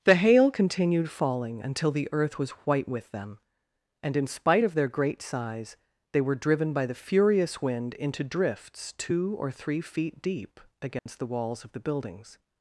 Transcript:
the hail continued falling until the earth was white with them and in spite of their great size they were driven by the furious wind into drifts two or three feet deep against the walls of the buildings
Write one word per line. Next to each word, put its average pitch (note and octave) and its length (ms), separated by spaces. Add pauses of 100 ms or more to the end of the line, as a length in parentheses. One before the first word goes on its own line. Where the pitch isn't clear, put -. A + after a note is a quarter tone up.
the F#3+ 120
hail A#3 340
continued F3 640
falling B2 500
until C#3 320
the C#3+ 220
earth D3+ 260
was C#3 120 (140)
white C#3+ 220
with A#2+ 240
them G2+ 280 (640)
and C#3+ 140
in C#3 120
spite F3 360
of G3+ 140
their D3 120
great C#3+ 360
size A2+ 520 (380)
they D3 80
were C3+ 140
driven D#3 360
by C#3 140
the B2 160
furious G3 640
wind A#2+ 320
into C#3+ 280
drifts C#3+ 720
two F3+ 460
or C3+ 120
three D3+ 300
feet - 400
deep F3 400 (220)
against - 340
the C3+ 80
walls A#2 400
of - 80
the - 60
buildings A2+ 580 (240)